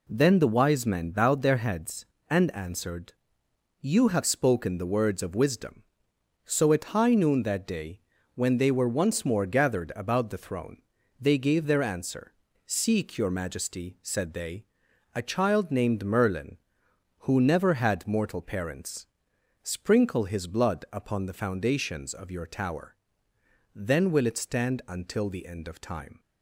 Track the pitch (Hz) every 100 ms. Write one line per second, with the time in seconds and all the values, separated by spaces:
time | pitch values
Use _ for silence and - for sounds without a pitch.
0 | - 110 156 190 139 113 143 147 117 92
1 | 85 90 117 139 135 131 113 85 80 -
2 | - _ _ 165 175 98 92 87 92 87
3 | 90 _ _ _ _ _ _ _ 135 190
4 | 247 170 - - 131 123 101 90 90 104
5 | 107 95 92 98 139 117 - - _ _
6 | _ _ _ _ - - 151 151 - 208
7 | 240 233 156 135 104 98 95 87 78 95
8 | _ _ _ - 123 123 135 127 123 123
9 | 202 214 139 107 98 123 143 104 78 -
10 | 101 123 110 92 - 92 76 - _ _
11 | _ _ 135 143 139 160 147 143 123 90
12 | - - - _ _ _ - - - 220
13 | - - 98 92 90 92 - 95 90 -
14 | - - 87 87 85 95 - _ _ _
15 | _ 120 - - 196 214 175 131 120 110
16 | 101 113 117 82 69 - _ _ _ _
17 | _ _ - 131 127 175 190 139 120 95
18 | 104 107 104 90 - 98 82 69 - -
19 | - _ _ _ _ _ - - - 226
20 | 240 123 95 104 87 104 120 85 - 104
21 | - 101 95 90 101 95 113 139 - 80
22 | 69 - 95 87 87 - 95 76 - _
23 | _ _ _ _ _ _ _ - 104 147
24 | 190 151 117 - - 123 123 123 - 90
25 | 85 113 104 92 82 85 82 - - 82
26 | 71 82 _ _